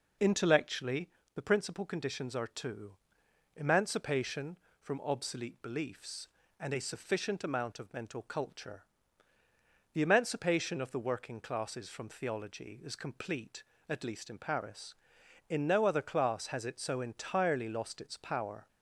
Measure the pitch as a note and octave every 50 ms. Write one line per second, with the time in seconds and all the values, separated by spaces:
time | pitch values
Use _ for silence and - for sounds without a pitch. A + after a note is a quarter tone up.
0 | _ _ _ _ G#3 G3 G3 - G3 E3+ D#3 D3+ - - - - C3+ B2 B2+ D3+
1 | F3 _ _ _ _ _ _ D#3+ - - G#3 G#3 - - F3 - G3+ - - E3
2 | C#3 C3+ - - C#3 B2+ A#2+ B2+ A#2 A#2 _ - - B2+ G#2 G#2+ G#2+ G2+ G2 _
3 | _ _ _ _ _ _ _ _ _ _ _ - D3 C#3+ D#3+ F#3 G#3+ - - A3+
4 | - - D3 C3+ A#2 - - D3 C#3 D#3 F3+ _ _ _ _ _ _ - C#3+ C#3
5 | - D3 C#3+ C3 - - - B2+ A#2+ A#2 - _ - A#2 A#2 D3 D#3+ A#2 - -
6 | - - - - - _ _ _ _ _ _ _ D#3+ C#3+ C#3 C3 - - - -
7 | - - G3 F#3 - - G3+ F#3 - D#3+ C3+ B2 A#2+ A#2 - - A#2 - - B2+
8 | A2+ - - A#2+ - - - D#3 C3+ - - - - - G2+ G2 - _ _ _
9 | _ _ _ _ - _ _ _ _ _ _ _ _ _ _ _ _ _ _ D#3+
10 | D3+ D#3+ G3 A#3 A#3+ - - A3 - F3 E3+ E3 - - F3+ C#3+ C3 - - C3
11 | A2 B2+ B2 A#2+ - - A#2+ A2 - - B2+ A2+ A2 - - B2+ G2+ - - -
12 | A#2+ G#2+ - - C3+ A#2+ A2 G#2+ G#2 G2+ - - - - G#2 B2+ F3+ C#3+ - -
13 | - D3 A#2 _ - - E3+ B2+ A2 - - - - _ _ _ _ - D#3 -
14 | - A#2+ G#2+ - - - A2+ - - - D#3 B2+ G#2 G#2+ G#2 - - - - _
15 | _ _ _ - - - - - _ _ E3 D3 D3 D3+ F3+ G#3+ A3 G3+ D#3 D3+
16 | - - - D#3+ C3+ A#2+ A2+ G#2 - - - B2+ G#2+ B2 B2+ - - - C3+ B2+
17 | B2 A#2+ A2 - - - - F#3+ F#3 F3 D3+ B2+ A#2 A2 A2 A2+ A2 - - -
18 | - - - - - - D#3 B2+ A2 G2+ G#2 A2 - _ _ _